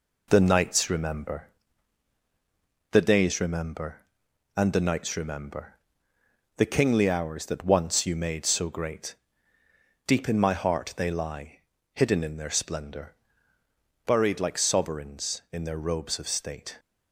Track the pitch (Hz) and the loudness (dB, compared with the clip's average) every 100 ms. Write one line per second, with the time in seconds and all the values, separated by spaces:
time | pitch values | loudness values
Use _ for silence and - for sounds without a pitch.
0 | _ _ _ 104 92 90 85 - - 85 | _ _ _ 6 8 4 4 0 0 -2
1 | 80 76 73 73 - _ _ _ _ _ | -2 -6 -8 -10 -12 _ _ _ _ _
2 | _ _ _ _ _ _ _ _ _ 107 | _ _ _ _ _ _ _ _ _ 4
3 | 87 104 90 - 87 82 82 78 78 - | 6 4 4 0 -2 -2 -6 -8 -10 -12
4 | _ _ _ _ _ - 101 92 90 82 | _ _ _ _ _ 0 2 2 0 -2
5 | - - 78 73 71 73 - _ _ _ | -4 -6 -6 -8 -10 -12 -14 _ _ _
6 | _ _ _ _ _ - 110 - 139 113 | _ _ _ _ _ -2 0 2 4 4
7 | 98 87 82 78 - 78 87 95 82 - | 4 2 -4 -8 -8 -4 4 4 4 -2
8 | 92 82 85 80 - - 85 82 80 78 | 0 -2 -2 -2 -2 0 -2 -6 -8 -8
9 | - - _ _ _ _ _ _ _ _ | -16 -18 _ _ _ _ _ _ _ _
10 | - 131 - 110 98 90 92 82 - - | 0 0 2 2 2 2 0 0 -4 -6
11 | 87 85 80 73 76 - _ _ _ - | -4 -2 -6 -8 -14 -20 _ _ _ 0
12 | 127 90 78 78 76 - - 80 73 71 | 2 2 -2 -6 -4 -4 -4 -8 -8 -12
13 | 71 _ _ _ _ _ _ _ _ _ | -14 _ _ _ _ _ _ _ _ _
14 | - 117 110 92 87 - - 98 82 76 | 2 4 4 2 -2 0 2 2 0 -6
15 | 71 71 - - _ 85 80 80 78 82 | -10 -10 -8 -8 _ -8 -6 -6 -4 -4
16 | 78 - 73 - 80 69 - - _ _ | -4 -8 -4 -6 -6 -12 -14 -18 _ _
17 | _ | _